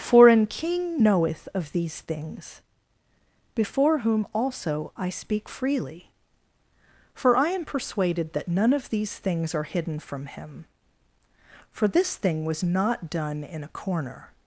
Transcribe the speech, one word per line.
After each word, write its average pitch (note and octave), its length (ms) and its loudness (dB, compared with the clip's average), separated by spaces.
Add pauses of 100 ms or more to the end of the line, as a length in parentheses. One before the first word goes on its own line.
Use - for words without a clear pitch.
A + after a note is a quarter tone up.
For A#3+ 260 10
an A3+ 200 8
king E4+ 560 -2
knoweth G3 520 2
of E3+ 160 -4
these E3+ 300 -4
things, - 640 -10 (920)
before C#4+ 440 2
whom A3 360 0
also F3+ 640 -4
I F#3 120 -4
speak - 400 -6
freely: F3+ 600 -4 (1040)
for B3 220 2
I D4+ 140 2
am F#4 140 -4
persuaded F3 680 -2
that - 180 -4
none G3 240 2
of C#4+ 160 -2
these G#3+ 300 -4
things E3 360 -2
are D3+ 100 -2
hidden D#3 360 -4
from C#3 260 -10
him; D3+ 380 -14 (1080)
for - 160 0
this E4+ 280 0
thing D#3+ 300 -2
was D#3+ 180 -2
not F#3 460 0
done D3+ 340 -4
in D#3 200 -10
a C#3+ 40 -12
corner. C#3+ 600 -6 (160)